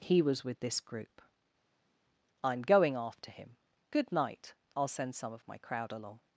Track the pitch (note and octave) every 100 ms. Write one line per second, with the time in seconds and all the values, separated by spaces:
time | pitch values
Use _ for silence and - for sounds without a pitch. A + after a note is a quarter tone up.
0 | - F3+ D3 C3 B2+ A#2+ B2 - - A#2
1 | G#2+ - - _ _ _ _ _ _ _
2 | _ _ _ _ C3 B2 A#2+ G3+ D#3+ B2+
3 | A#2 - - - G#2+ - _ _ _ G3
4 | - E3+ B2 G#2+ - - _ - C#3 -
5 | B2+ B2+ A#2 A2+ - G#2+ - A#2+ A#2 A2
6 | G#2+ G#2+ _